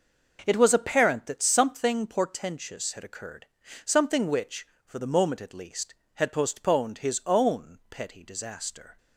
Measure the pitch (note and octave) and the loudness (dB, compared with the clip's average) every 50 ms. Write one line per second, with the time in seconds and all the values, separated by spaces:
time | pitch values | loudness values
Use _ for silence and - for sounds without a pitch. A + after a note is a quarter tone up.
0 | _ _ _ _ _ _ _ - - - G#3 G#3 A#3+ A3+ A#3 A#3 A#3 - - C4+ | _ _ _ _ _ _ _ -6 -2 0 4 6 6 6 6 2 2 2 4 4
1 | A#3 F3+ C3 A2+ _ - C#3+ _ - - - - C4 C4+ C4+ - - A#3+ A#3 A#3 | 4 4 4 -2 _ -10 -6 _ 0 2 4 4 2 2 0 -2 -2 -2 0 -2
2 | A3 G#3+ - G3 F#3 F3+ - - - F#3 E3 C#3+ - - - - - - - - | -6 -4 -2 -2 -2 -2 -4 -8 -8 -8 -8 -8 -12 -14 -12 -8 -8 -8 -8 -10
3 | - G2+ - - G2+ E2+ D2+ D#2 - _ _ _ _ - - - - - - D4+ | -16 -16 -16 -14 -14 -14 -14 -16 -20 _ _ _ _ -20 -20 -14 -8 2 2 2
4 | D4 C#4+ D#4 C#4+ G#3+ D#3+ D3 B2+ G#2 - - - - _ _ _ _ _ - B2+ | 4 4 0 0 0 2 0 0 -2 -4 -12 -14 -14 _ _ _ _ _ -10 -8
5 | B2+ B2+ C#3+ F3 F#3+ E3 C3 - G#2 - - F#2 F#2 F2 - - - - - _ | -6 2 4 4 4 4 0 -6 -10 -14 -12 -14 -14 -12 -10 -10 -12 -12 -14 _
6 | _ _ _ - D#3 - - D#3 C#3+ C3 - - - F#3+ E3+ C#3 A#2+ A2 A2 - | _ _ _ -2 -2 0 0 -2 -2 -2 -4 -4 0 2 2 2 0 -4 -10 -6
7 | - C#3 B2 - _ F3+ F3+ G#3+ C4 A#3 D#3 G2+ D2+ D2 F2 - _ _ - - | -4 -4 -4 -4 _ 2 2 4 4 2 0 -2 -8 -16 -20 -20 _ _ -12 -12
8 | A2+ - - F#2+ E2+ - G2 F#2+ A2+ A2+ - - - - - - - - - _ | -12 -12 -12 -20 -20 -14 -12 -12 -10 -10 -12 -10 -12 -12 -12 -14 -20 -20 -20 _
9 | _ _ _ | _ _ _